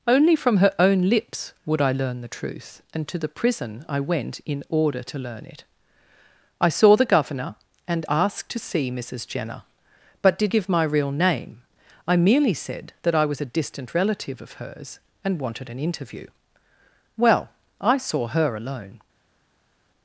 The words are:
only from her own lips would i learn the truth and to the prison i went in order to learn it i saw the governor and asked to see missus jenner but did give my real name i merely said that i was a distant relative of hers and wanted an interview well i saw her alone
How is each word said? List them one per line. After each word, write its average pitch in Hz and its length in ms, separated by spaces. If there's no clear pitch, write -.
only 294 280
from 233 220
her 190 220
own 190 300
lips - 440
would 156 140
i 139 120
learn 131 300
the 120 60
truth - 540
and 156 160
to 170 120
the 156 100
prison 135 580
i 139 120
went 139 460
in 143 220
order 151 360
to - 160
learn 123 260
it - 180
i 170 100
saw 208 260
the 247 100
governor 147 500
and 165 200
asked 165 440
to 233 80
see 135 320
missus 123 340
jenner - 380
but 185 180
did 202 140
give 214 200
my 170 140
real 147 280
name 143 520
i 175 100
merely 208 380
said - 480
that 170 120
i 156 120
was 147 160
a 127 120
distant 143 400
relative 180 460
of - 140
hers - 460
and 190 160
wanted 127 300
an 120 120
interview 147 480
well 214 320
i 247 200
saw 127 300
her 131 280
alone 110 460